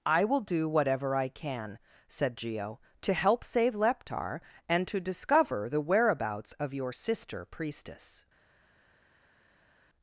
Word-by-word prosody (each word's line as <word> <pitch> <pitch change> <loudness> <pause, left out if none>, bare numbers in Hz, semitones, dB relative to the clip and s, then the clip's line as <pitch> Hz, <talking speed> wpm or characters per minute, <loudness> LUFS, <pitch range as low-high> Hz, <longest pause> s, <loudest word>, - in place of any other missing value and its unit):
"I 165 +5 +5
will 275 +5 +2
do 170 -6 -1
whatever 135 -3 +1
I 135 -1 0
can," 120 -8 -8 0.3
said 135 -4 -1
Geo, 110 -2 -6 0.2
"to 195 - +3
help 200 +6 +3
save 240 0 +3
Leptar 225 +4 -1 0.3
and 175 +2 +2
to 200 - -1
discover 185 - +2
the 150 +4 0
whereabouts 165 - +2
of 145 -2 -5
your 130 -2 -4
sister 225 - 0
priestess." 150 -3 -4
155 Hz, 125 wpm, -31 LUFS, 130-205 Hz, 0.3 s, I